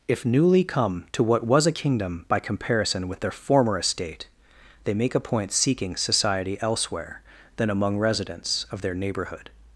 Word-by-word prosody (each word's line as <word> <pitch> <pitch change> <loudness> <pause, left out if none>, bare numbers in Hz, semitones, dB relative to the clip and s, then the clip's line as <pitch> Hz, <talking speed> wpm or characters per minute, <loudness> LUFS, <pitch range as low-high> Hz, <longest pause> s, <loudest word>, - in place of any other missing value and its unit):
If - - -1
newly 170 +10 +5
come 105 - -2
to - - +2
what 115 0 +2
was 135 +7 +5
a 165 - +4
kingdom 105 - -2
by - - +3
comparison 90 -2 -1
with 95 - -9
their - - -3
former 125 -8 +2
estate, 85 - -3 0.6
they 105 - -1
make 120 +5 -1
a - - +3
point 105 -6 -3
seeking 100 -8 +1
society 95 -2 +2
elsewhere 110 0 -3 0.4
than 115 -2 0
among 100 0 0
residents 105 -6 -1
of 110 -4 -9
their 95 -2 -3
neighborhood. 95 +1 -7
110 Hz, 165 wpm, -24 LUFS, 95-125 Hz, 0.6 s, newly